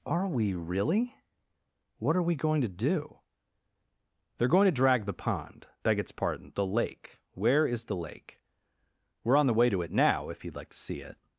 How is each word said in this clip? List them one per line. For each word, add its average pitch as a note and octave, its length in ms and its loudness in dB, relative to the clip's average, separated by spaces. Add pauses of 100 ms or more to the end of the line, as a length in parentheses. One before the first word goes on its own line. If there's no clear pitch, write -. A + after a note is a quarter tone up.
"Are F3 200 -2
we A2+ 300 0
really? G2+ 600 0 (800)
What C#3+ 200 0
are F3+ 60 0
we E3+ 100 0
going D#3 280 0
to A#2+ 60 0
do?" A2+ 520 -2 (1200)
"They're B2+ 180 2
going G3 80 6
to D#3 160 2
drag B2+ 240 4
the G2 160 -6
pond, E2+ 480 -4 (160)
beg G#2+ 160 2
its - 140 -6
pardon, D#2 420 -4
the G2+ 100 0
lake. G2 540 -4 (140)
Where C3 340 0
is A#2+ 160 -2
the G2 140 -4
lake?" - 440 -12 (840)
"We're B2 100 4
on D3 100 4
the A#2+ 80 2
way A#2 140 4
to G2 140 2
it D#2+ 100 -6
now, F#2+ 380 0
if - 160 -10
you'd D2+ 100 -8
like D2 140 -12
to - 80 -14
see D2 240 -6
it." C#2+ 160 -14 (200)